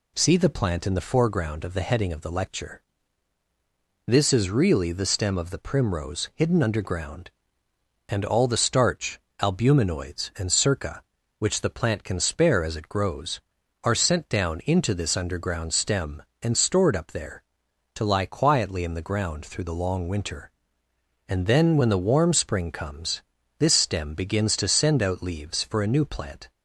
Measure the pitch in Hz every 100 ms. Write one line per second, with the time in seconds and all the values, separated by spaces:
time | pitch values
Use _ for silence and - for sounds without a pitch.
0 | _ - - 180 170 - 92 87 101 92
1 | - 127 120 98 78 80 90 95 - 120
2 | 95 78 85 87 98 - - - _ _
3 | _ _ _ _ _ _ _ _ _ _
4 | - 127 147 127 92 110 196 127 85 87
5 | 95 - 104 92 85 - - 139 117 85
6 | 69 76 - - 165 175 113 110 95 87
7 | 76 90 - _ _ _ _ _ _ _
8 | - 101 98 107 127 113 - 131 113 -
9 | - - _ - 101 92 120 147 98 76
10 | 67 - - - 90 - 135 139 - -
11 | _ _ _ _ 104 - 98 - 117 104
12 | - 90 - - 165 104 80 82 - 104
13 | 101 71 85 - _ _ _ _ 117 113
14 | - 175 - 107 87 80 - 175 135 90
15 | 80 - 87 90 90 85 80 - - 101
16 | 80 73 - _ 117 117 - 185 180 92
17 | - - 71 - _ _ _ _ _ -
18 | 107 95 92 - 135 143 95 92 85 82
19 | 80 101 92 76 76 - 85 82 90 92
20 | 85 101 92 87 - _ _ _ _ _
21 | _ _ - 92 90 135 165 156 120 98
22 | 92 143 170 - - 101 85 - 76 73
23 | 82 - _ _ _ _ 156 - - 87
24 | 76 76 95 107 107 - 98 - 151 147
25 | 95 90 90 80 76 - - 110 101 139
26 | 147 - 73 - - _